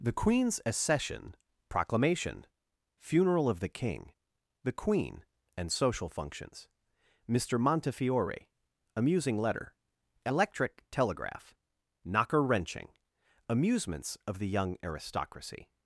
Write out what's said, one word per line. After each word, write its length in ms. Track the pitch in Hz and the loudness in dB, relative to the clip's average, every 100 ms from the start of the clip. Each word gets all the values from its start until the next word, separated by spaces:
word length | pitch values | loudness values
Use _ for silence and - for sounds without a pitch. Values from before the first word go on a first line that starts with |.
The 200 | 120 - | -2 2
Queen's 360 | 214 247 247 - | 4 4 2 0
Accession, 680 | - - - 147 - - 107 - _ _ _ | -2 -2 0 0 0 -8 -10 -18 _ _ _
Proclamation, 800 | 98 - 113 143 175 - 50 - _ _ _ _ _ | -2 0 2 2 2 -4 -8 -16 _ _ _ _ _
Funeral 500 | - 160 185 180 135 | 2 4 6 6 4
of 120 | 90 | 2
the 100 | 90 | -2
King, 440 | - 117 62 - _ _ _ _ _ | -2 -4 -4 -10 _ _ _ _ _
The 80 | 127 | -6
Queen 540 | - - 202 71 - - _ _ | -2 0 0 0 -8 -18 _ _
and 160 | - 85 | -8 -4
social 380 | - 131 110 85 | 2 0 0 -6
functions, 600 | - 73 - - - - _ _ _ _ _ - | -6 -8 -10 -14 -16 -20 _ _ _ _ _ 0
Mister 320 | 120 - 120 | 0 2 2
Montefiore, 880 | 131 160 147 - 127 127 92 - - _ _ _ _ | 4 2 0 -2 0 0 0 -6 -14 _ _ _ _
Amusing 420 | - 127 180 143 107 | 0 2 2 0 0
letter, 380 | 110 - - _ _ _ _ _ | 0 -2 -8 _ _ _ _ _
Electric 580 | 123 143 208 - 127 - _ | -2 0 0 0 -4 -4 _
telegraph, 640 | - 117 85 50 - - _ _ _ _ _ | 0 0 0 -8 -10 -18 _ _ _ _ _
Knocker 380 | 82 107 110 151 | 0 0 4 2
wrenching, 460 | 135 110 85 - - _ _ _ _ _ - | 4 2 0 -10 -14 _ _ _ _ _ 0
Amusements 680 | 117 190 240 - 78 - - | 2 4 2 -2 -6 -8 -10
of 140 | - 92 | -8 -4
the 80 | 101 | 0
young 280 | 98 95 - | 0 0 -4
aristocracy. 920 | 85 76 - - - - - - - _ | -8 -8 -6 -6 -6 -10 -14 -14 -16 _